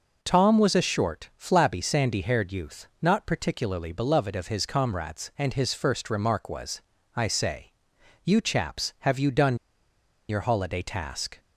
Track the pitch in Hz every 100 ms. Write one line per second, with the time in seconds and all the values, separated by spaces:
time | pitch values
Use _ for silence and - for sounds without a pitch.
0 | _ _ - 180 202 220 208 185 - -
1 | 92 80 - _ - 180 143 90 - 147
2 | 131 104 87 123 92 95 76 - - _
3 | 160 208 - 165 - - 110 90 82 82
4 | 123 156 104 95 - 107 - 143 131 90
5 | 78 - - - 139 - 127 - 147 117
6 | - 104 110 104 - 71 62 - _ _
7 | _ - 110 - 98 - - _ _ _
8 | _ _ - 220 - 123 78 - - _
9 | 139 131 143 123 143 120 _ _ _ _
10 | _ _ - 104 120 110 90 87 - 95
11 | 73 - - - _